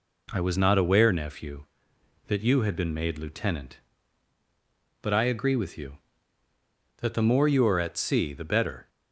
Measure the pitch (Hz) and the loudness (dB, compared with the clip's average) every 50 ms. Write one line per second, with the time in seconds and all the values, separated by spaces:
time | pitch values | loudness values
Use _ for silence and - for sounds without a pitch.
0 | _ _ _ _ _ - - 98 87 92 87 95 95 95 101 98 90 85 95 104 | _ _ _ _ _ -6 -4 -2 0 0 0 2 2 4 4 4 4 4 4 6
1 | 113 113 95 82 76 76 - - - 73 71 71 73 _ _ _ _ _ _ _ | 6 4 2 0 -4 -6 -10 -10 -10 -10 -10 -12 -14 _ _ _ _ _ _ _
2 | _ _ _ _ _ - 104 95 101 117 139 135 110 104 87 82 87 82 78 78 | _ _ _ _ _ -4 -4 -2 0 2 2 2 2 0 -2 -2 -2 -2 -2 -2
3 | 82 85 - - 80 78 - - - 101 85 73 65 64 - - _ _ _ _ | -2 -4 -4 -4 -8 -10 -10 -4 -4 -2 -2 -2 -6 -12 -18 -20 _ _ _ _
4 | _ _ _ _ _ _ _ _ _ _ _ _ _ _ _ _ _ _ _ _ | _ _ _ _ _ _ _ _ _ _ _ _ _ _ _ _ _ _ _ _
5 | - 104 104 107 120 123 120 107 - 135 135 123 98 87 - - 73 69 71 - | -4 -2 0 0 0 0 -2 -2 -2 -2 0 0 -2 -4 -6 -10 -12 -12 -12 -18
6 | _ _ _ _ _ _ _ _ _ _ _ _ _ _ _ _ _ _ _ _ | _ _ _ _ _ _ _ _ _ _ _ _ _ _ _ _ _ _ _ _
7 | - 113 - 117 113 110 123 135 147 151 143 131 123 107 95 87 85 85 - - | -6 -4 0 2 2 4 4 4 4 4 4 4 4 4 4 2 0 -2 -4 -6
8 | - - 143 120 85 73 71 71 80 78 98 113 110 82 65 64 - _ _ _ | -4 0 0 0 0 -2 -4 -8 -4 0 0 0 0 -2 -6 -10 -18 _ _ _
9 | _ _ | _ _